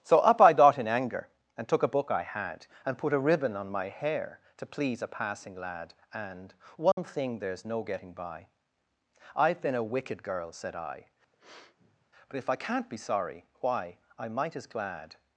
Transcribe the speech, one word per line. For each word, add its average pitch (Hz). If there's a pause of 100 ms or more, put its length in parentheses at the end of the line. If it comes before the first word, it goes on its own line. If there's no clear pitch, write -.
So 165
up 226
I 175
got 143
in 113
anger, 117 (300)
And 117
took 160
a 135
book 139
I 92
had, 92 (200)
And 131
put 147
a 143
ribbon 139
on 98
my 98
hair 147 (180)
To 131
please 127
a 104
passing 104
lad, 90 (220)
And, 95 (240)
"One 175
thing 127
there's 95
no 113
getting 92
by 87 (880)
I've 165
been 143
a 117
wicked 123
girl," 90
said -
I; 76 (1200)
"But -
if 120
I 131
can't 240
be 120
sorry, 90 (160)
why, 104 (200)
I 117
might 127
as 127
glad!" 87 (220)